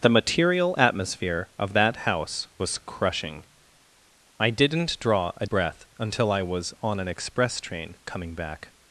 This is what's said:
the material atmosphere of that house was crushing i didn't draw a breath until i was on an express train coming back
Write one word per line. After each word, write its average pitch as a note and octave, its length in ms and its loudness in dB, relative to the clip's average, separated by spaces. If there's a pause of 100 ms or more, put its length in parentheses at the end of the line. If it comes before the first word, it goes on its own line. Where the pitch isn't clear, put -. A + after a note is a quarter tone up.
the A#2+ 80 6
material F3 680 4
atmosphere F#2 680 0 (100)
of G2 140 -2
that A2 220 4
house - 520 -4 (100)
was - 220 -4
crushing - 640 -4 (960)
i - 100 6
didn't C#3+ 500 2
draw F#2+ 380 0
a G#2 120 -4
breath F2+ 380 -2 (120)
until A2 320 0
i G2 120 2
was F2+ 300 -4 (120)
on G#2 160 -2
an F#2 80 -4
express - 520 -2
train E2 440 -10
coming E2+ 300 -8
back D#2+ 360 -10 (200)